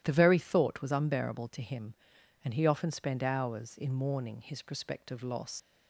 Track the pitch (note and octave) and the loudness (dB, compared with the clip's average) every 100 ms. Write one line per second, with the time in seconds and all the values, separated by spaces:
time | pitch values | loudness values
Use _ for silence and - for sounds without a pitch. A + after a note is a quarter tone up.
0 | - D3 F3 F3+ - F#3 C3+ - C3 C#3+ | 4 6 8 6 4 2 2 -2 -2 0
1 | D3+ C#3 A#2+ A#2+ A#2 - A#2 B2 A2 - | 0 0 -2 -4 -8 -8 -8 -8 -10 -14
2 | _ - _ _ C#3 A#2 D#3 D3 E3+ - | _ -20 _ _ -4 2 4 4 -2 -4
3 | C#3+ B2+ C3 C3+ B2 A2 A#2 - C3+ C3 | -4 -2 0 0 -2 -4 -10 -8 -4 -2
4 | C#3 C#3 A#2 G#2+ - C#3 - C#3+ - - | 0 -2 -4 -10 -12 -14 -10 -10 -6 -8
5 | - B2 B2 A#2+ - - _ _ | -8 -8 -6 -6 -6 -12 _ _